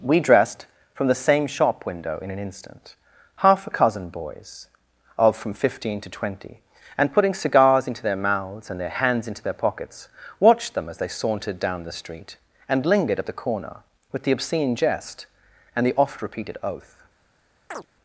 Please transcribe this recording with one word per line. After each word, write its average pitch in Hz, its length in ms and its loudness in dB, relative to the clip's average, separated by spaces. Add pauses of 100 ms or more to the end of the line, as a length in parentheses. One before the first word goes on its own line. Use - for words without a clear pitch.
We 147 180 2
dressed, 117 460 6 (300)
from 139 120 0
the 123 80 4
same 147 300 2
shop 135 400 -2
window 82 380 -6
in 98 80 -8
an 95 80 -8
instant, - 560 -14 (420)
half 190 300 4
a - 40 -10
cousin 104 380 2
boys - 580 -12 (480)
of 110 220 4
from 104 160 -6
fifteen 107 480 -2
to - 80 -14
twenty; - 480 -8 (400)
and 143 160 0
putting 196 220 4
cigars 135 520 4
into 120 140 -8
their 101 140 0
mouths, 98 560 -4
and 90 100 -6
their 85 80 -4
hands 123 380 0
into 107 160 -10
their 95 100 -4
pockets, - 540 -6 (320)
watched 220 340 4
them 85 160 -4
as 85 80 -10
they 90 100 -4
sauntered 104 520 -4
down 90 240 -4
the 82 80 -10
street, - 460 -14 (300)
and 135 160 0
lingered 156 360 2
at - 80 -6
the - 80 -8
corner, 101 460 -8 (340)
with 131 100 -6
the 139 80 0
obscene 139 420 0
jest, - 520 -4 (500)
and 120 100 0
the 127 120 2
oft 139 240 0
repeated 107 420 -8
oath. - 400 -10 (1000)